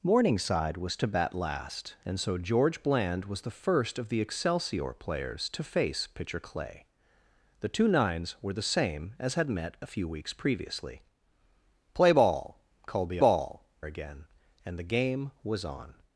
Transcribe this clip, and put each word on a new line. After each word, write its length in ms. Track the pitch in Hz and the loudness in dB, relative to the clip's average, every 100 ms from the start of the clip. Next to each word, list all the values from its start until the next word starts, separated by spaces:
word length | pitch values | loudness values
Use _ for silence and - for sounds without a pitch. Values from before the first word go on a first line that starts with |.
Morningside 720 | 170 233 220 101 - 90 80 80 | 4 6 6 4 2 0 0 -2
was 180 | 92 | -6
to 120 | - 110 | -2 0
bat 280 | 92 85 | 2 0
last 600 | 90 82 71 - - - - | -2 -2 -4 -8 -12 -14 -12
and 140 | - 92 | -6 -4
so 180 | - 90 | -2 -2
George 440 | 87 117 147 160 | 2 4 4 2
Bland 440 | 143 135 92 90 | 0 2 2 -2
was 160 | 98 101 | -4 -8
the 100 | 120 | -8
first 480 | - - 170 117 - | -4 2 2 2 -4
of 100 | 113 | -2
the 100 | 113 | -2
Excelsior 720 | 107 - 175 175 - 92 67 | -2 -2 0 0 -2 -2 -4
players 540 | - - 73 65 - - | -6 -6 -4 -4 -6 -6
to 140 | - | -6
face 440 | 160 180 101 - - | -4 0 0 -2 -8
Pitcher 320 | - - 82 | -8 -6 -8
Clay. 460 | - 80 76 - _ _ _ _ _ _ _ _ | -8 -8 -8 -10 _ _ _ _ _ _ _ _
The 100 | - | -4
two 180 | - 220 | 2 4
nines 480 | 170 104 82 85 - | 6 4 0 -6 -6
were 120 | 98 | -6
the 100 | 98 | -4
same 500 | - 180 113 73 87 117 | 0 0 0 -2 -10 -6
as 160 | 131 | -4
had 140 | 165 151 | -2 -2
met 280 | 95 82 - | -2 -4 -8
a 80 | - | -8
few 200 | - 85 | -4 -4
weeks 260 | 78 - | -6 -8
previously. 680 | - 143 107 - - 71 60 _ _ _ _ _ _ _ _ _ | -4 -2 -2 -6 -8 -10 -14 _ _ _ _ _ _ _ _ _
"Play 200 | - 175 | 4 6
ball!" 520 | 151 104 71 - - _ _ - | 8 6 4 -6 -18 _ _ -4
called 220 | 101 87 | -2 0
the 100 | 87 | 6
ball 520 | 127 87 67 - _ _ | 6 6 0 -10 _ _
again, 400 | 76 76 73 71 78 _ _ _ | -10 -8 -10 -12 -18 _ _ _
and 120 | 92 87 | -10 -8
the 160 | 85 | -2
game 380 | 113 127 131 139 _ | 0 0 -2 -6 _
was 200 | 104 107 | -6 -4
on. 300 | 87 69 - - _ | -4 -10 -14 -20 _